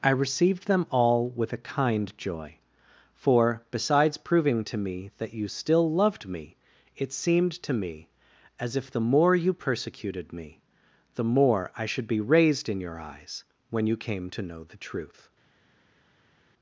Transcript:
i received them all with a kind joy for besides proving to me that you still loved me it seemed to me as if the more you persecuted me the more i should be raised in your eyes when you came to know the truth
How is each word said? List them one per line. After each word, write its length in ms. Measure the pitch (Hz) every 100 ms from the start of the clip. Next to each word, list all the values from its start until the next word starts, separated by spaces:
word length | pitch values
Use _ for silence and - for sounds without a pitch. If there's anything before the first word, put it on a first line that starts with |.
i 60 | 139
received 580 | 131 135 - 180 180 -
them 200 | 185 170
all 400 | 131 120 120 120
with 240 | 120 113
a 40 | 117
kind 540 | - - 131 110 104 -
joy 400 | 98 82 76 - _ _ _ _ _
for 480 | _ - 123 117 117 _
besides 480 | 117 - 143 156 147
proving 460 | - 170 147 117
to 120 | 104 110
me 340 | 98 90 95 _
that 160 | 113
you 140 | 113
still 460 | 104 - - 165 165
loved 360 | 160 208 196 95
me 300 | 87 76 _ _ _ _
it 180 | - 131
seemed 400 | - - 170 180 156
to 100 | -
me 360 | 123 92 78 80 _ _ _ _ -
as 180 | 123 127
if 140 | 127
the 100 | 120
more 340 | 113 139 175
you 180 | 180 170
persecuted 800 | 180 - 117 - - 101 90 80
me 280 | 85 78 _ _ _ _ _ _ -
the 60 |
more 480 | 117 127 139 104 90
i 120 | - 113
should 220 | - 110
be 120 | 110
raised 480 | 107 160 160 139 -
in 140 | 98
your 180 | 90 82
eyes 460 | 78 71 76 - _ _ _
when 160 | 113 110
you 100 | 113
came 340 | 117 98 90
to 100 | -
know 220 | 92 82
the 120 | 82 98
truth 540 | - 95 76 _ _ _ _ _ _ _ _ _ _ _ _ _ _ _